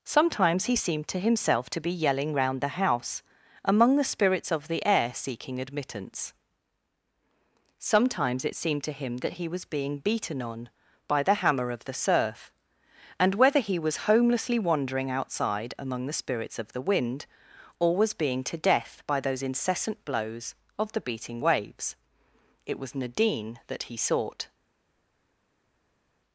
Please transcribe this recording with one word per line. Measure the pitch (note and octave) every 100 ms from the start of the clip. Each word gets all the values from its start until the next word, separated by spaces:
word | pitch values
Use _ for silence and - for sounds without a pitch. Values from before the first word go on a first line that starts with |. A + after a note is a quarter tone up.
Sometimes | - D4 E4 - F3 F3+
he | -
seemed | B3 - D#3 D3+
to | F3+
himself | G3+ A3+ - B2 -
to | E3+
be | E3
yelling | F3+ D3+ C3+ D3+
round | C#3+ C3 C3+
the | C#3 D#3+
house | F#3+ B2 - - _ _ _ -
among | - G#3 A#3+ C#4
the |
spirits | C4+ - G3 F#3 -
of | D#3 D3
the | E3
air | G3+ F3+ B2
seeking | - - A#2+ - B2+
admittance, | C3+ C#3+ C3 G#2+ G2 - - _ _ _ _ _ _ _ _ _ _ _ _ _ _ _
sometimes | - G#3+ B3 - C3+ B2+
it | D3
seemed | - E3 D3
to | -
him | C#3+ B2+ B2
that | -
he | F3 E3+
was | F3+
being | - D3 C#3 C#3+
beaten | G3+ A3 - C#3
on | A#2+ A2+ A#2+ _ _ _ -
by | D3
the | C#3+
hammer | G3+ F3+ C3+ B2
of | A#2+
the | -
surf, | C3 - E3 A2 A2 - _ _ _ _ _ - -
and | F#3
whether | G3 C4 -
he | - F3
was | D#3 - -
homelessly | A3 A#3+ A#3+ - A#3+
wandering | F3+ D3+ C3 C3 C3+
outside | C3 - - A#2+ G2+ A#2+ -
among | C3 B2 C3
the | -
spirits | - A#2+ A2+ -
of | A2
the | B2+
wind, | D3+ F#3+ A#2+ C3+ - _ - - - _
or | E3+
was | F3+ G#3+
being | - D3 B2+
to | C3 D#3+
death | F#3+ C3+ - - -
by | C#3
those | C3+ C3
incessant | C3+ C3 - F#3 - G#3
blows | - B2 A2 A2+ - - _ -
of | G#3+
the | G#3+
beating | C3+ A2+ - A#2
waves, | D3+ C3 G#2+ - - - _ _ _ _ _ _
it | - C#3+
was | C3
Nadine | C#3 B2 B2 A3 C3+ G#2+ A#2+ -
that | C3
he | - A#2
sought. | - D3+ A2 - - _ _ _ _ _ _ _ _ _ _ _ _ _ _ _ _ _ _